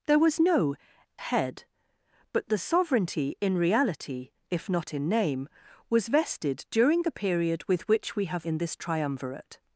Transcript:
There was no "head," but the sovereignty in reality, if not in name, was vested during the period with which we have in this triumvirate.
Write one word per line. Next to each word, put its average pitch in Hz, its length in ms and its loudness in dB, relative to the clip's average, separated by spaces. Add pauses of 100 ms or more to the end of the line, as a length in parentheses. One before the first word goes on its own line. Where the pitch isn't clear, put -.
There 302 100 6
was 311 220 4
no 269 360 4 (420)
"head," 139 460 -2 (680)
but - 160 -2
the 220 80 0
sovereignty 202 840 0
in 190 160 0
reality, 170 720 0 (200)
if 175 200 -4
not 175 240 -2
in 143 160 -2
name, 151 400 -2 (400)
was 226 180 2
vested 151 640 -2
during 294 320 2
the 330 100 -2
period 170 560 -2
with 185 180 0
which - 300 0
we 202 80 0
have 165 220 -4
in 160 140 -2
this 165 180 -4
triumvirate. 139 840 -6 (180)